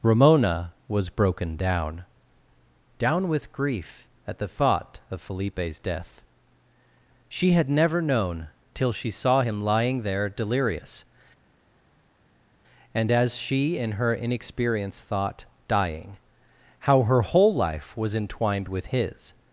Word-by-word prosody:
Ramona 115 - +6 0.2
was 100 -4 -1
broken 90 -4 0
down 85 -1 -2 0.9
down 180 +4 +1
with 155 -3 -2
grief 135 - -5 0.2
at - - -9
the - - -3
thought - - 0
of - - -7
Felipe's 95 -4 -5
death. - - -7 1.1
She 180 0 +2
had 165 -5 +4
never 165 +4 +3
known 95 - -1 0.3
till 130 -2 0
she 115 +1 -4
saw 130 +6 +3
him 110 -5 -1
lying 115 +4 +1
there 100 0 -1
delirious, 115 +4 -2 1.9
and 110 +1 +1
as 120 0 +3
she 135 +6 0
in 115 -3 -3
her 115 +3 +1
inexperience 115 -2 -2
thought, 100 - -4 0.2
dying, 100 0 -1 0.6
how 135 -2 +6
her 125 +2 +4
whole 190 - +6
life 80 - -3
was 110 -1 -3
entwined 100 -2 -2
with 95 -1 -5
his. - - -3
110 Hz, 125 wpm, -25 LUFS, 95-130 Hz, 1.9 s, Ramona